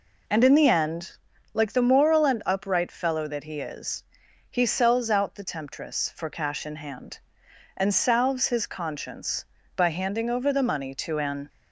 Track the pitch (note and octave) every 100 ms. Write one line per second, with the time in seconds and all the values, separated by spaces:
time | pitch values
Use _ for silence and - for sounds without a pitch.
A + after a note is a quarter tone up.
0 | _ _ _ G#3+ C4 C#4+ D4 E3+ D#3 E3
1 | - - _ _ _ G#3+ A3 B3+ B3 C4
2 | D4+ D#4+ D4 A#3 - F#3+ G3 F3+ F3 -
3 | E3+ D#3 D3+ D3 C#3+ D3+ B2+ - - -
4 | _ _ _ _ _ - A#3+ - A#3+ B3
5 | A3+ G3+ G3 - G3 E3+ D3 - C3 -
6 | - - D#3 - D3 D3 D3+ D3+ D3+ C3
7 | D#3+ - _ _ _ - - - G3+ G3
8 | - A#3 C4 B3+ - A#3+ - - E3 D3
9 | B2+ A#2 - - - _ _ - F3 D#3+
10 | F#3+ G#3 A#3 B3 C4+ C#4 B3 D3 C3+ C3+
11 | - D3+ C#3+ C#3+ C#3+ _ _